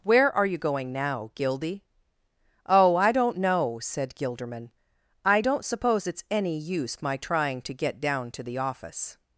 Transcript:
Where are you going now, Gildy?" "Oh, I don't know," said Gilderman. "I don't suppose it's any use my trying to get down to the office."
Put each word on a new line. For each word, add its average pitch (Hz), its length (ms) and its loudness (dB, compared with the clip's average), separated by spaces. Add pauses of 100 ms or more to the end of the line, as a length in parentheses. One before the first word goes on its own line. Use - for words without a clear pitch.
Where 247 320 6
are 202 100 4
you 185 120 -2
going 139 340 -2
now, 131 440 -4
Gildy?" 139 480 -4 (800)
"Oh, 190 300 8
I 196 160 4
don't 240 260 0
know," 175 420 0
said 135 360 -6
Gilderman. 120 560 -6 (520)
"I 202 180 4
don't 262 240 0
suppose 226 440 0
it's - 240 -8
any 196 260 -2
use 151 460 -4
my 135 140 -2
trying 143 440 -2
to - 120 -10
get 131 280 -4
down 135 300 -2
to 127 120 -12
the 123 140 -8
office." - 600 -6 (200)